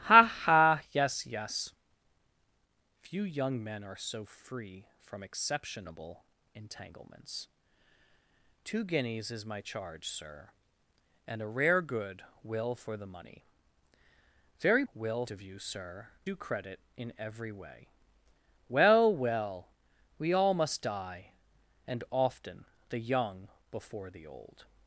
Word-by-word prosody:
Ha, 230 +2 +14
ha! 160 -7 +7
Yes, 140 -2 +1
yes! 105 -2 -5 1.3
Few 190 +4 -7
young 135 - -3
men 105 -1 -9
are 95 -1 -13
so 110 -3 -7
free 100 -3 -13 0.2
from - - -13
exceptionable - - -6 0.3
entanglements. 105 0 -12 1.1
Two 220 +2 -3
guineas 120 - -2
is 115 -3 -9
my 105 -2 -8
charge, - - -9
sir: 75 -2 -9 0.8
and 115 - -7
a 110 - -6
rare 155 +11 +4
good 105 - -6 0.2
will 110 +2 -3
for 110 -2 -9
the 100 - -12
money. 90 -3 -17 1.2
Very 255 +6 +5
will 110 +2 -3
of 105 -3 -11
you, 95 0 -15
sir. 95 -1 -9 0.2
You 195 - -4
credit 95 - -7 0.2
in 120 -1 -9
every 110 +1 -9
way. 100 -3 -16 0.8
Well, 215 - +9
well; 110 - -2 0.5
we 165 +4 +1
all 195 +1 +5
must 155 -6 0
die; 95 -3 -7 0.6
and 125 -2 -5
often 130 -1 -1 0.3
the 120 - -3
young 115 -6 -2 0.2
before 95 -3 -10
the 80 -4 -18
old.' - - -18
115 Hz, 120 wpm, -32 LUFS, 100-145 Hz, 1.3 s, Ha